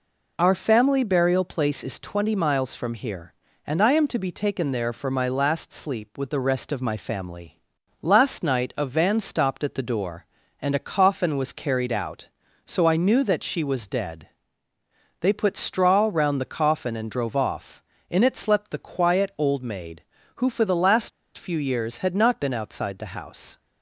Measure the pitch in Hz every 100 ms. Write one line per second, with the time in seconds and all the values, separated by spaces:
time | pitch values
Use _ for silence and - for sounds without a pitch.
0 | _ _ _ - 180 190 - 220 269 269
1 | 220 180 175 180 180 - 147 143 127 -
2 | - 202 214 208 156 135 131 - 120 117
3 | 120 92 85 _ _ _ - 160 220 302
4 | 302 226 180 - 208 202 147 127 117 117
5 | 135 135 127 131 139 160 - - 156 120
6 | 107 - 139 143 131 131 - 127 127 107
7 | - 104 90 87 85 _ _ _ _ _
8 | 160 208 269 - 165 127 127 - 139 139
9 | 180 220 - - 135 - 143 - 123 113
10 | 92 85 _ _ _ _ 143 139 - -
11 | 190 190 170 139 131 - 147 127 123 110
12 | 85 82 - _ _ _ - - 165 160
13 | 180 247 220 160 - 180 147 131 107 127
14 | 90 82 - _ _ _ _ _ _ _
15 | _ _ 185 202 208 - - - 185 190
16 | 220 170 147 143 127 - 151 156 123 113
17 | 110 127 117 135 117 80 - - _ _
18 | _ 185 254 254 - 208 _ 143 - -
19 | 175 180 196 - 147 139 123 98 82 80
20 | _ _ _ - 254 - 196 175 185 226
21 | - _ _ - - 165 139 123 113 -
22 | 185 180 233 240 139 120 107 - 104 98
23 | 101 90 76 - - - _ _